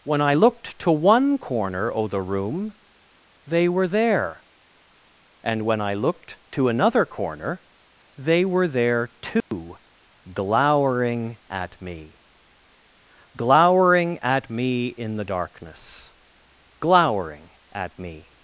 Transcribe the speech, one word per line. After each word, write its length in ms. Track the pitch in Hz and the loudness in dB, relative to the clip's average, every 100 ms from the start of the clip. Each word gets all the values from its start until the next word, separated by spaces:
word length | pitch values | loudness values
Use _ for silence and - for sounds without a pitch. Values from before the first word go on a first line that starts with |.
When 180 | 147 147 | 0 2
I 120 | 147 | 2
looked 460 | 147 226 - - - | 4 4 2 -16 -4
to 120 | 180 | 0
one 460 | 156 175 233 277 277 | 4 6 6 4 0
corner 540 | - 120 98 92 110 | -2 -2 -2 -2 -2
o' 160 | 113 107 | -2 -2
the 140 | 98 | -2
room, 520 | 92 98 98 160 214 - _ _ _ _ _ _ - | -2 -2 -2 -4 -8 -12 _ _ _ _ _ _ -4
they 220 | 165 175 | 0 2
were 200 | 180 185 | 0 0
there; 580 | 202 233 175 90 80 _ _ _ _ _ _ _ _ _ _ | 0 2 0 -2 -8 _ _ _ _ _ _ _ _ _ _
and 200 | 113 110 | -4 -2
when 160 | 110 110 | 0 0
I 120 | 104 | -2
looked 440 | 101 131 - - - _ | -2 -2 -4 -16 -20 _
to 160 | - 127 | 0 0
another 340 | 117 196 226 | 4 2 2
corner, 580 | 170 - 92 76 90 175 _ _ _ _ _ - | -2 -4 -8 -6 -8 -8 _ _ _ _ _ -8
they 300 | 135 170 190 | 0 0 2
were 220 | 180 180 | 0 0
there 400 | 131 120 120 120 _ | 0 0 0 -4 _
too 560 | - 226 - 92 82 90 _ _ _ _ 95 | -4 -4 -4 -10 -10 -18 _ _ _ _ -12
glowering 1040 | 92 98 110 143 147 139 123 120 117 113 113 _ | -6 0 2 2 2 2 0 -2 -2 -6 -12 _
at 320 | 95 90 - | -8 -8 -10
me; 380 | 92 82 78 _ _ _ _ _ _ _ _ _ _ - _ - | -14 -12 -16 _ _ _ _ _ _ _ _ _ _ -20 _ -4
glowering 840 | 120 143 175 185 180 175 170 175 | 4 6 6 6 4 4 2 -2
at 300 | 123 135 - | -2 -2 -2
me 380 | 113 127 123 120 | -4 -2 -2 -4
in 300 | - 113 107 | -6 -8 -6
the 80 | |
darkness; 880 | 98 92 85 - 82 - - - - _ _ _ _ _ _ _ | -4 -4 -6 -10 -18 -18 -18 -18 -20 _ _ _ _ _ _ _
glowering 720 | 156 180 156 101 82 73 82 _ _ | 4 4 4 0 -4 -10 -20 _ _
at 260 | 101 90 - | -10 -10 -10
me. 340 | 90 78 - _ | -12 -14 -20 _